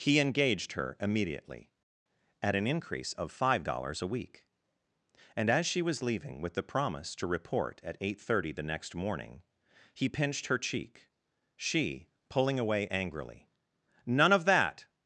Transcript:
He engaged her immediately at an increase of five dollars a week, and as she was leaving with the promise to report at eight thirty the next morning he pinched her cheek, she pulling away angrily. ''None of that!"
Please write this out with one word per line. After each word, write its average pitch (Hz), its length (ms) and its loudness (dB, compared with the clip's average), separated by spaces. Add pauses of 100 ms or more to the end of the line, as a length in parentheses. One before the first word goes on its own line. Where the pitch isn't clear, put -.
He 143 180 6
engaged 135 520 2
her 67 280 -4
immediately 92 680 -2 (720)
at 101 140 4
an 98 120 2
increase 127 460 -2
of 80 200 -6
five 127 320 2
dollars 65 360 -4
a 92 60 -2
week, 104 400 -8 (880)
and 110 160 2
as 165 160 4
she 175 160 0
was 165 180 -2
leaving 117 400 -2
with 85 140 -4
the - 80 0
promise 101 540 -4
to 95 100 -4
report 87 560 -2
at 85 180 -8
eight 98 200 -4
thirty 87 320 0
the 78 100 -6
next 78 320 -6
morning 76 480 -6 (500)
he 131 160 -2
pinched 143 400 -2
her 127 120 0
cheek, - 500 -6 (480)
she 92 520 -4 (200)
pulling 135 300 2
away 107 300 2
angrily. 78 600 -6 (580)
''None 147 260 4
of 175 120 2
that!" 156 400 4 (200)